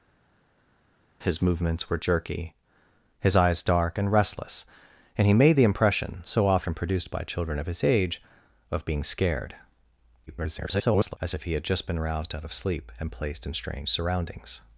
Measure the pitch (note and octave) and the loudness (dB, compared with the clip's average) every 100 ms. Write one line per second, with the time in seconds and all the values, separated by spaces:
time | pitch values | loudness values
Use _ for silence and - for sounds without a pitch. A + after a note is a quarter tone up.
0 | _ _ _ _ _ _ _ _ _ _ | _ _ _ _ _ _ _ _ _ _
1 | _ _ G2 E2 F2+ E2+ E2+ E2 - E2+ | _ _ -2 2 2 2 0 -2 -2 -2
2 | - E2+ - - E2 _ _ _ _ _ | 0 0 0 -8 -8 _ _ _ _ _
3 | _ _ G2 F#2 F2 F2 - F2 E2+ - | _ _ 4 6 6 4 2 2 2 -2
4 | G2+ G#2+ G2+ - - - - - - _ | 2 4 2 -2 -6 -6 -6 -20 -20 _
5 | _ - G2+ G#2 D3 D3 A2+ - G#2+ - | _ 2 4 8 6 6 4 4 2 2
6 | - E2+ - - G2 F#2+ - E2+ F2 F#2 | -4 -8 -2 2 4 2 0 -4 -2 -2
7 | - F2 E2+ - E2 D2 E2 E2+ D3 A#2+ | -2 -6 -6 -4 -2 -4 -4 0 2 2
8 | F2+ - _ _ _ _ _ E2+ - D2+ | 0 -4 _ _ _ _ _ -6 -2 -2
9 | - - F#2 C#2+ - - _ _ _ _ | -2 0 0 -2 -6 -16 _ _ _ _
10 | _ _ - - D#2 - - G2 A#2 G2+ | _ _ -16 -6 -6 -4 -4 0 2 2
11 | - - E2+ F2+ F2 D2+ D#2 F#2 - E2+ | 0 -4 -6 -4 -4 -4 0 -2 -2 -4
12 | D#2+ D#2 D#2 D2+ D#2+ - G2 E2 - - | -2 -4 -6 -8 -6 -4 -2 -4 -8 -10
13 | D#2+ - D2 D2 D2+ D2+ - - C#2+ - | -8 -6 -8 -6 -8 -8 -8 -8 -4 -2
14 | E2+ F2+ E2+ - - - - | -2 -2 -4 -8 -10 -12 -14